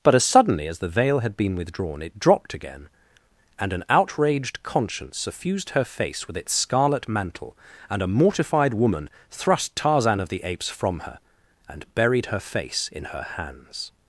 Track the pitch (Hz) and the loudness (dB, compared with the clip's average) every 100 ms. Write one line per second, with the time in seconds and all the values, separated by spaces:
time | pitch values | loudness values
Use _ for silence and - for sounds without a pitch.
0 | 151 123 - 262 220 80 76 85 90 87 | 8 6 8 6 6 0 -2 -4 -2 2
1 | 135 139 113 101 101 90 87 - 90 73 | 2 2 0 0 -2 0 -6 -6 -6 -6
2 | 82 104 165 208 - 90 71 69 71 _ | -10 0 4 4 2 -12 -12 -16 -20 _
3 | _ _ _ _ _ - 98 90 - 151 | _ _ _ _ _ -6 -2 -2 4 4
4 | 196 - 147 143 127 - - 151 104 - | 4 2 2 2 -2 -10 -4 -2 -2 -6
5 | 67 - - - - 196 - 143 123 - | -10 -8 -8 -6 -4 -4 -2 -2 -2 -4
6 | 87 - - 85 - - - 127 143 139 | -4 -4 -8 -10 -4 -4 0 2 2 0
7 | - 107 92 - 60 _ - - - 98 | -2 -4 -4 -8 -16 _ -20 -20 -8 -2
8 | 92 104 185 - 160 156 139 107 120 80 | 0 4 4 2 0 2 2 2 2 0
9 | - - _ - - 185 - - 151 151 | -6 -16 _ -4 0 0 0 -2 2 4
10 | 113 101 92 92 90 90 - - 98 90 | 4 2 -2 -4 -6 -6 -8 -2 -2 -2
11 | - - _ _ _ _ - 73 - - | -8 -14 _ _ _ _ -16 -16 -6 0
12 | 117 127 - 101 - 101 69 - - - | 2 2 0 -6 -4 -6 -4 -6 -8 -10
13 | - 67 - - 78 64 - - - _ | -10 -10 -8 -8 -10 -12 -18 -14 -14 _